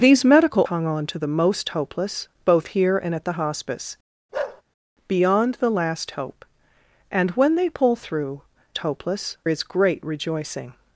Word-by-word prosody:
These 265 +1 +8
Medical 290 -6 +7
Hung 170 -2 -2
on 155 -1 -2
to 170 +1 -6
the 150 - -3
most 165 +6 +1
hopeless, 170 +6 -4 0.2
both 170 -3 +4
here 190 -1 +2
and 175 -3 -3
at 160 -1 -6
the 175 - -2
Hospice, 155 -3 -5 1.1
beyond 195 +6 +3
the 240 -2 +2
last 165 -5 -2
hope, - - -10 0.7
and 185 -2 +2
when 275 - +4
they 355 +1 +2
pull 255 -6 +2
through 145 -10 -6 0.4
hopeless 170 +6 -4
is 160 -1 +1
great 185 -3 +1
rejoicing. 155 -4 -6
180 Hz, 150 wpm, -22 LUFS, 160-210 Hz, 1.1 s, These